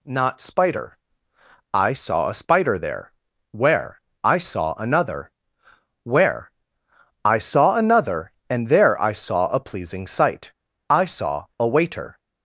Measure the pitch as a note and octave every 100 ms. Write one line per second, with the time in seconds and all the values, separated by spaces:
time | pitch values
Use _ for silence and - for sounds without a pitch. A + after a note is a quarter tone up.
0 | - C3 C3 - - - F3+ G#2+ A#1 _
1 | _ _ _ _ _ _ _ G2 G2+ C3+
2 | - E2 D2+ G#2 - F3 D3+ F#2+ D#2 G#1
3 | G1+ _ _ _ _ G#2 C#3 B2+ B1 -
4 | _ _ G#2+ F3 - G2+ D#2+ D#2 A2+ D#3
5 | C3+ D2 - _ _ _ _ _ _ _
6 | A#2 C3+ F3+ A1+ - _ _ _ _ _
7 | _ _ G#2+ A2+ - D3 D#3 A3+ A3 A3+
8 | C3+ E2+ D#2+ _ _ B2 A2+ E3+ F3 -
9 | G#2+ G#2 - F#2 F2+ C3 - G2 F2 F#2
10 | F#2+ - C#3+ - - _ _ _ _ D3+
11 | F#3 - E2 D2 - _ A#2 C#3 F3 -
12 | B1+ _ _ _